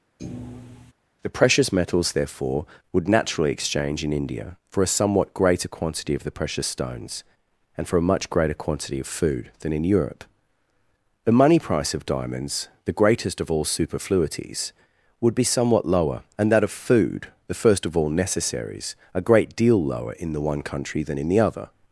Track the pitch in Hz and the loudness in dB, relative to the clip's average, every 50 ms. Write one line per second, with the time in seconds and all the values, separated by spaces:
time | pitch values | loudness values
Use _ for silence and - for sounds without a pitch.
0 | _ _ _ _ - - 123 123 123 - - - - - - - - - _ _ | _ _ _ _ -14 -12 -12 -12 -12 -14 -16 -16 -18 -20 -20 -20 -20 -20 _ _
1 | _ _ _ _ - 101 - - 131 127 - - 131 - 98 92 85 - - 87 | _ _ _ _ -12 -10 2 4 4 4 6 4 2 2 2 0 0 2 0 0
2 | 82 - - 73 71 71 - - 69 64 65 73 78 - - - _ _ - 92 | 0 0 0 -2 -2 -2 -4 -6 -4 -4 -2 -4 -6 -8 -18 -20 _ _ -2 -2
3 | 82 87 107 113 - - - - 80 73 64 - - - - 73 71 71 73 73 | 2 4 2 2 2 0 -2 0 0 0 0 -2 -6 -4 -2 -2 -2 -2 -4 -4
4 | 78 76 76 73 71 65 65 55 52 - 90 _ _ _ - 98 95 90 - - | -4 -4 -2 -2 -4 -4 -6 -8 -10 -12 -16 _ _ _ 0 0 0 0 2 0
5 | 107 104 101 95 - - _ - 95 90 90 87 - 85 - - 85 80 73 - | 0 2 2 2 0 0 _ 2 4 4 4 2 -2 -8 -6 -6 -6 -4 -4 -6
6 | - - 71 69 - 73 - - 78 73 - - 69 - - - 73 64 62 58 | -4 -4 -4 -4 -4 -8 -6 -6 -6 -6 -4 -6 -6 -6 -4 -6 -6 -6 -6 -10
7 | 52 - - - - _ _ _ _ _ _ _ _ _ _ - 80 - - 87 | -12 -12 -14 -14 -16 _ _ _ _ _ _ _ _ _ _ -10 -6 0 0 2
8 | 82 90 95 - - - - 87 80 76 73 - - - 76 71 - - 71 67 | 4 2 2 0 0 -2 0 0 2 0 -2 -4 -4 -4 -4 -4 -4 -6 -6 -6
9 | 65 - - - 87 78 67 60 - - _ _ - 78 78 78 80 90 104 92 | -6 -8 -4 0 0 0 0 -2 -8 -12 _ _ -6 -4 -2 0 2 2 2 2
10 | 71 58 - _ - _ _ _ _ _ _ _ _ _ _ _ _ _ _ _ | 2 0 -6 _ -20 _ _ _ _ _ _ _ _ _ _ _ _ _ _ _
11 | _ _ _ _ _ 113 113 123 135 147 170 160 - - 92 73 73 - - 76 | _ _ _ _ _ 4 6 6 6 6 6 4 2 0 -2 -2 -2 -2 -6 -6
12 | - - 73 65 64 62 64 64 69 69 - - - - _ _ _ - 82 - | -4 -4 -4 -2 -2 -6 -6 -6 -6 -6 -6 -8 -10 -12 _ _ _ -6 2 4
13 | 104 107 117 - - 98 - - 82 73 82 78 76 - - - 82 - - 69 | 4 4 4 2 -2 -6 -4 -4 -4 -2 -2 -2 0 -2 -2 -2 -2 -2 -2 -8
14 | - - 98 92 80 73 - - - - - - - - _ _ _ _ _ _ | -2 0 2 2 2 0 -4 -10 -10 -10 -8 -8 -8 -10 _ _ _ _ _ _
15 | _ _ _ _ 117 120 110 123 120 - - 127 120 120 117 104 - 78 92 90 | _ _ _ _ 0 0 2 2 -2 0 0 0 2 4 2 2 2 2 2 2
16 | 82 71 64 57 - _ _ - 107 110 110 110 104 98 - - - - 127 113 | 2 0 -2 -6 -12 _ _ 0 2 4 4 4 4 0 -4 -12 0 4 4 4
17 | 87 57 50 50 - - _ _ _ - 87 - - 117 101 - - 85 78 85 | 4 2 -2 -8 -10 -14 _ _ _ -10 -10 2 4 4 4 4 0 -2 0 0
18 | 78 76 78 85 92 - - 85 - - - 62 57 52 50 50 - - - _ | 0 2 0 0 0 0 -2 -4 -4 -4 -6 -6 -8 -8 -10 -10 -12 -12 -14 _
19 | _ _ _ 95 90 - 113 107 92 - - - 113 120 117 98 78 67 62 58 | _ _ _ -4 4 6 6 6 6 2 0 2 4 4 6 4 2 0 -2 -4
20 | 60 57 - - 87 80 76 73 73 76 73 71 69 - - 73 67 - - 76 | -6 -8 -10 -8 -6 -4 -4 -2 -2 -2 -2 -2 -4 -6 -6 -6 -6 -4 -4 -6
21 | 76 80 73 69 71 82 92 110 110 87 - - - - _ _ _ _ | -4 -4 -4 -4 -2 2 4 4 4 2 0 -4 -14 -14 _ _ _ _